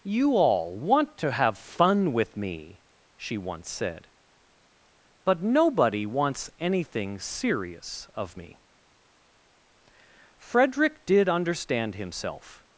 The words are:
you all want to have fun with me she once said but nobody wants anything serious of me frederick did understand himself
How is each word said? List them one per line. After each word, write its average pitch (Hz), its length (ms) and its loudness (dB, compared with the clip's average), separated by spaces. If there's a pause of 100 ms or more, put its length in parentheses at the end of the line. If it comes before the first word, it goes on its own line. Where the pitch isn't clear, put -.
you 247 320 0
all 95 420 2
want 226 420 0
to 151 120 0
have 113 260 2
fun 185 560 2
with 113 220 0
me 92 480 -8 (320)
she - 220 -8
once 90 320 -8
said - 380 -6 (1160)
but 180 180 0
nobody 196 640 2
wants 131 520 -2
anything 123 640 -4
serious 98 960 -6
of 95 220 -8
me 87 260 -18 (1800)
frederick 277 680 2
did 196 220 6
understand 165 680 -2
himself 90 720 -10 (120)